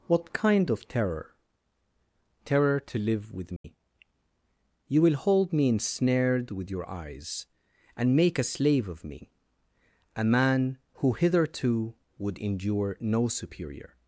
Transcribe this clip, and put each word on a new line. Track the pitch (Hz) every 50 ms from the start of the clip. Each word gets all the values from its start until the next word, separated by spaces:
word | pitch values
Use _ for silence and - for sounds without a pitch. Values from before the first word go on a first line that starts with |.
| _
What | - 170 170 170 - -
kind | - - 214 208 202 185 139
of | 113 - -
terror | _ - 123 110 92 82 78 - - _ _ _ _ _ _ _ _ _ _ _ _ _ _ _ _ _ _ _ _ _ _ _
terror | - 143 143 143 143 139 143
to | - - - 120
live | 104 110 113 107 104 110
with | 101 92 90 -
me? | 92 - - - _ _ _ _ _ _ _ _ _ _ _ _ _ _ _ _ _ _ _ _ _ _ _
You | _ 135 156
will | 165 170 147
hold | 139 - 202 196 190 196 185
me | 160 151 143 127
ensnared | 117 104 - - - - 127 127 127 127 127 127 127 127 123 120
with | 107 95 92 95
your | 98 90 85 -
eyes, | 92 90 80 76 69 69 73 - - - - _ _ _ _ _ _ _ _ _ _
and | - 120 127 127
make | 147 175 180 170 -
a | 123
slave | - - - 139 147 147 135 107
of | 95 85 80 -
me, | 78 69 69 - _ _ _ _ _ _ _ _ _ _ _ _ _ _ _ _ _ _
a | 110
man | 110 113 117 127 131 135 131 131 131 131 131 _ _ _ _
who | - - 131
hitherto | 113 - 165 175 170 175 160 151 - - - 123 117 113 113 113 - _ _ _ _
would | - 101 101 90 -
endure | 107 104 101 92 95 104 104 101 101 98 95 _
no | - 110 110 117 120
superior. | 113 - - - - - - 87 76 69 69 - - _ _ _